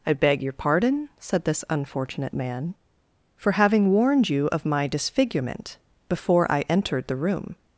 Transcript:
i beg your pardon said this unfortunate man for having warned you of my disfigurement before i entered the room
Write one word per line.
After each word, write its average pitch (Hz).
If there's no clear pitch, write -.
i 156
beg 143
your 135
pardon 240
said -
this 151
unfortunate 139
man 131
for -
having 208
warned 247
you 143
of 160
my 143
disfigurement -
before 175
i 147
entered 165
the 131
room 170